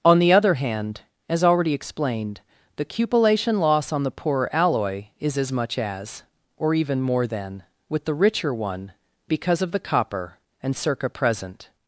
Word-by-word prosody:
On 170 0 +9
the 175 +1 +6
other 200 -2 +7
hand, 110 -5 -4 0.3
as 165 +2 0
already 175 -3 +5
explained, 115 -8 -4 0.4
the 150 - -4
cupellation 225 +1 +3
loss 155 -2 +2
on 145 -2 0
the 135 - -1
poorer 135 -4 -1
alloy 105 - +1
is 150 -2 -3
as 135 -1 -1
much 120 -2 -2
as, 100 0 -6 0.3
or 155 +1 0
even 140 -5 0
more 125 -1 +1
than, 100 -4 -8 0.3
with 155 -1 -3
the 155 - 0
richer 170 - +2
one, 100 -4 -6 0.3
because 170 +2 0
of 185 -2 -2
the 200 - -1
copper, 95 - -2 0.2
and 135 +1 -2
circa 135 -1 -2
present. 105 -9 -3
140 Hz, 165 wpm, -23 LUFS, 110-170 Hz, 0.4 s, On